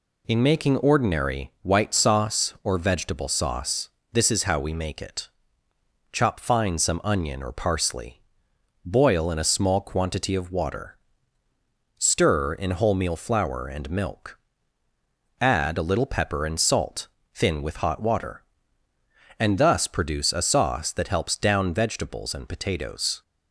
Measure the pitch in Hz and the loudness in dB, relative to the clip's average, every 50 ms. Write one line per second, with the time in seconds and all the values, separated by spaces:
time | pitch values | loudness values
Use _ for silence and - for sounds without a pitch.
0 | _ _ _ _ _ - 113 117 123 139 160 160 - 143 135 123 - 143 147 151 | _ _ _ _ _ 0 2 4 4 4 4 4 4 2 2 4 6 4 4 6
1 | 123 101 82 76 67 69 67 69 67 - _ _ - 87 95 101 110 - - - | 4 2 2 0 0 -2 -2 -4 -8 -10 _ _ 0 2 4 4 4 2 0 2
2 | - 117 107 107 107 110 - - - - - - _ 101 95 87 82 101 90 82 | 4 4 4 4 2 0 -2 -2 -4 -4 -6 -6 _ -2 -2 0 2 0 0 0
3 | - - 87 - 71 - - - 87 67 60 62 69 - - - - _ _ _ | -2 -6 -6 -6 -4 -4 -2 -2 -2 -2 -2 -4 -4 -4 -6 -6 -6 _ _ _
4 | _ _ - 117 110 - 113 95 - 107 85 71 69 78 80 80 80 78 - - | _ _ 0 2 2 2 2 0 0 0 0 0 0 -4 -4 -4 -6 -6 -8 -10
5 | - - _ - - _ _ _ _ _ _ _ _ _ _ _ _ _ _ _ | -14 -10 _ -12 -12 _ _ _ _ _ _ _ _ _ _ _ _ _ _ _
6 | _ _ - - 123 107 - - - - 120 113 110 98 85 80 - - 85 85 | _ _ -2 0 0 0 0 -4 0 0 2 2 2 0 0 0 0 0 -2 -2
7 | - 104 107 98 82 73 67 67 67 62 - - - 90 82 80 - - - 64 | 0 0 0 0 0 -4 -6 -6 -8 -10 -10 -4 -2 -2 0 0 -2 -4 -4 -6
8 | 57 58 - _ _ _ _ _ _ _ _ _ _ _ _ _ _ 90 92 123 | -12 -12 -16 _ _ _ _ _ _ _ _ _ _ _ _ _ _ 0 2 4
9 | 143 135 98 82 80 87 82 80 78 - - - 101 95 92 98 - - - 95 | 4 6 4 2 0 0 -2 -2 0 0 0 0 0 0 0 0 -2 -2 -2 -2
10 | 92 90 - 95 - - 95 95 90 90 92 90 82 69 - - - - - _ | -2 0 -2 -4 -4 -2 -4 -4 -4 -4 -4 -2 -2 -2 -6 -8 -12 -16 -18 _
11 | _ _ _ _ _ _ _ _ _ _ _ _ _ _ _ _ _ _ _ _ | _ _ _ _ _ _ _ _ _ _ _ _ _ _ _ _ _ _ _ _
12 | - - - - 175 151 95 76 69 73 82 - 98 90 90 82 117 107 98 92 | 0 0 4 4 6 4 6 4 0 -2 -4 -2 -2 -2 0 2 4 4 4 4
13 | 92 90 85 - - - 117 107 95 69 64 62 64 65 69 73 69 71 85 101 | 2 0 -2 -4 -2 -2 0 0 0 0 -2 -6 -8 -8 -8 -8 -6 -4 -2 -2
14 | - 147 - _ _ - - _ _ _ _ _ _ _ _ _ _ _ _ _ | -2 -4 -6 _ _ -20 -20 _ _ _ _ _ _ _ _ _ _ _ _ _
15 | _ _ _ _ _ _ _ _ 123 131 120 82 71 78 80 85 82 80 95 110 | _ _ _ _ _ _ _ _ 2 2 2 2 0 0 -2 -2 0 0 2 0
16 | 135 - - - 78 - 78 71 76 78 80 78 - - 135 117 71 - - - | 0 0 0 -2 -2 -2 -2 -4 -2 -4 -2 0 0 2 2 2 0 -2 -6 -12
17 | - _ _ _ _ _ _ - - 92 80 73 71 78 - - - 82 76 - | -14 _ _ _ _ _ _ 0 0 0 0 0 -4 -6 -4 -2 -2 -2 -2 -2
18 | 107 113 113 - - - - - _ _ _ _ _ _ _ _ _ _ _ _ | -2 -2 -2 -2 -4 -8 -12 -14 _ _ _ _ _ _ _ _ _ _ _ _
19 | _ _ _ _ _ _ - _ 113 104 101 92 139 170 135 - - - - - | _ _ _ _ _ _ -4 _ 2 2 4 4 4 4 4 2 0 -2 -2 -2
20 | 85 71 76 71 71 - - 87 - - - 147 107 67 60 60 - - - - | -2 0 -2 -2 -2 -2 -2 -2 0 2 2 2 2 2 -2 -4 -6 -6 -4 -4
21 | 85 - 98 82 78 - - - - 104 101 98 95 90 80 110 113 110 - - | -4 -2 -2 -2 -2 -4 -4 0 2 2 2 2 2 0 0 0 -2 -2 -2 -8
22 | 95 - - 53 52 - - 71 62 - - - - 101 92 80 73 55 - - | -8 -8 -8 -10 -8 -8 -8 -10 -10 -10 -10 -6 -4 -4 -4 -4 -6 -8 -6 -4
23 | - - - - _ _ _ _ _ _ | -4 -4 -4 -6 _ _ _ _ _ _